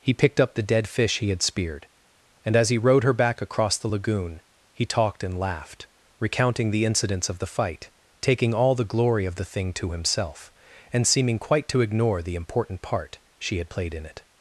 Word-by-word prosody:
He 130 -3 +2
picked 145 +4 +3
up 135 -4 +4
the 115 - -1
dead 110 0 +1
fish 115 +1 +1
he 105 -4 -2
had 90 -3 -1
speared; 80 -7 -1 0.6
and 110 +1 0
as 115 -1 +6
he 120 -2 +2
rowed 130 +4 +6
her 135 - +5
back 120 -1 +2
across 105 0 0
the - - -6
lagoon, 100 -6 -3 0.3
he 120 - -2
talked 110 -3 0
and 90 -1 -5
laughed, 90 -5 -7 0.3
recounting 115 0 +1
the 110 +1 +2
incidents 100 -4 +1
of 90 -3 -8
the - - -4
fight, 90 - -4 0.3
taking 125 -2 +2
all 130 +3 +4
the 120 -4 -2
glory 115 -2 +2
of 90 -1 -5
the 100 - -6
thing 95 -1 -5
to 90 0 -5
himself, 85 -1 -2 0.4
and 120 -1 +2
seeming 125 -4 +4
quite 150 +8 0
to 130 - +2
ignore 110 -4 +1
the 90 +1 -7
important 95 +2 -4
part - - -6 0.2
she - - -3
had 85 0 -7
played 85 -4 -6
in 80 -1 -10
it. 80 - -16
110 Hz, 210 wpm, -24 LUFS, 95-120 Hz, 0.6 s, as